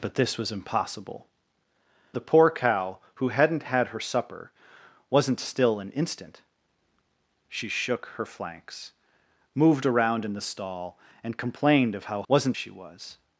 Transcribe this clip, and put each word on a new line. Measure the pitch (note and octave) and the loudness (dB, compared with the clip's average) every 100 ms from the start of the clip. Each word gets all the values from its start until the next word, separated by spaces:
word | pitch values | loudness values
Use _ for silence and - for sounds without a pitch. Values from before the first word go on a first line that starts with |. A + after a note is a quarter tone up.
But | G#2 | -4
this | - B2 - | 0 -2 -2
was | G#2+ | -6
impossible, | G2+ - A2 F#2 - F#2+ - _ _ _ _ _ _ _ _ _ | -8 -4 -4 -4 -10 -12 -14 _ _ _ _ _ _ _ _ _
the | - | -10
poor | - D#3+ D#3+ | 4 8 8
cow, | E3 B2 G2+ F#2 F#2+ _ | 4 0 2 -2 -8 _
who | - B2+ | -4 -2
hadn't | A2+ D#3 D#3+ | 4 2 2
had | - B2+ A#2 | 0 0 0
her | A2 | -4
supper, | - B2+ - F2 - _ - - - _ _ | -4 -4 -4 -14 -16 _ -20 -20 -20 _ _
wasn't | C3+ C#3 A#2+ | 2 4 -2
still | - - B2 G#2 | -4 2 2 2
an | G2 | -4
instant. | C3+ E3 - E2+ - _ _ _ _ _ _ _ _ _ _ _ | -4 -4 -6 -14 -20 _ _ _ _ _ _ _ _ _ _ _
She | - A2 | -10 -6
shook | - - A#2 - | -4 -2 -4 -4
her | - | -10
flanks, | G#2+ - F2 E2 - - - _ _ _ _ _ _ | -10 -8 -10 -10 -18 -18 -18 _ _ _ _ _ _
moved | C3+ D#3+ C#3+ | 4 4 4
around | C3+ A#2+ A2+ A2+ | 2 2 2 0
in | G#2+ | -4
the | G2+ | -6
stall, | - - F#2+ F#2 F2+ - - - | -8 -8 -8 -8 -10 -14 -20 -12
and | A#2 A2+ | -10 -6
complained | B2 - D3 C#3+ A#2+ G2+ | -8 0 4 4 2 -2
of | |
how | - G#2 G2 | -6 -8 2
wasn't | C#3 C3 | 2 2
she | A#2 G2+ | -4 -8
was. | G2 F2 F2 - - _ | -14 -18 -18 -20 -20 _